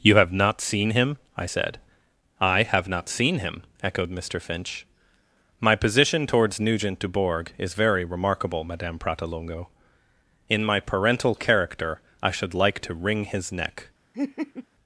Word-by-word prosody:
"You 105 -1 +9
have 95 -5 +8
not 100 +3 +2
seen 105 0 +1
him?" 125 +5 +2 0.2
I 85 - -4
said. 85 - -3 0.6
"I 95 +2 +6
have 95 -5 +1
not 90 -2 -4
seen - - +2
him," - - -7 0.2
echoed 90 - -2
Mister 90 0 -6
Finch. 85 +1 -7 0.7
"My 110 -1 +6
position 140 +9 +4
towards 110 -7 +2
Nugent 105 -3 0
Dubourg 90 -4 -1
is 90 -2 -5
very 105 -4 +3
remarkable, 90 -1 -2
Madame 85 0 -8
Pratolungo. 85 +1 -6 0.8
In 110 0 +3
my 105 -1 +3
parental 110 +5 +2
character, - - +1 0.2
I - - +2
should - - -4
like - - +3
to - - -7
wring 105 +5 -2
his 100 -3 -5
neck. 90 -3 -6
95 Hz, 145 wpm, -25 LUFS, 90-110 Hz, 0.8 s, You